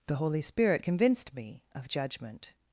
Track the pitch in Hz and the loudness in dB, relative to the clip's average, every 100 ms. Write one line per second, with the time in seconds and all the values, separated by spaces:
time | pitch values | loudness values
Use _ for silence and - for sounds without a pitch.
0 | - 143 156 156 - - 226 165 - 175 | -4 -2 0 0 0 2 4 4 2 4
1 | 240 247 - 131 107 - _ 143 127 147 | 4 4 -2 -8 -12 -16 _ -12 -6 -4
2 | 135 - 113 107 - _ _ | -4 -6 -12 -12 -18 _ _